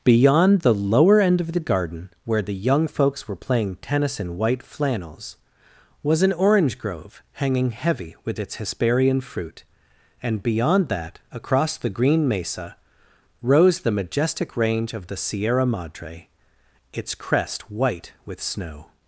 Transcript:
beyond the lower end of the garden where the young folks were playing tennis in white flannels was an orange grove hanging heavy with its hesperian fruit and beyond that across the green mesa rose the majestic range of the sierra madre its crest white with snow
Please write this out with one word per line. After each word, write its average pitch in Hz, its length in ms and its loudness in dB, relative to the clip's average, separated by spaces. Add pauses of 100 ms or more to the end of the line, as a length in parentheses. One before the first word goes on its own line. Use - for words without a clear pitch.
beyond 147 580 6
the 120 120 4
lower 123 480 4
end 180 200 2
of 165 100 -6
the 170 80 -2
garden 90 500 -2 (160)
where 110 180 0
the 98 120 -6
young 135 320 0
folks - 400 0
were 95 160 -8
playing 107 400 -2
tennis 143 380 -2
in 87 160 -4
white 117 260 -2
flannels 101 720 -6 (720)
was 160 180 2
an 190 80 4
orange 185 480 2
grove 90 420 -8 (120)
hanging 131 400 0
heavy 120 420 -4 (100)
with 113 140 -4
its - 200 -8
hesperian 127 600 2
fruit 87 440 -10 (580)
and 113 180 -2
beyond 127 460 2
that 82 320 -6 (140)
across 135 440 -2
the 120 120 -4
green 139 400 2
mesa 90 480 -4 (680)
rose 160 380 4
the 117 100 0
majestic 107 680 -2
range 113 360 0
of 98 160 -10
the 98 80 -6
sierra 120 500 0
madre 82 600 -6 (640)
its - 240 -8
crest - 520 -2
white 104 440 -4 (120)
with 95 160 -10
snow 78 500 -8 (160)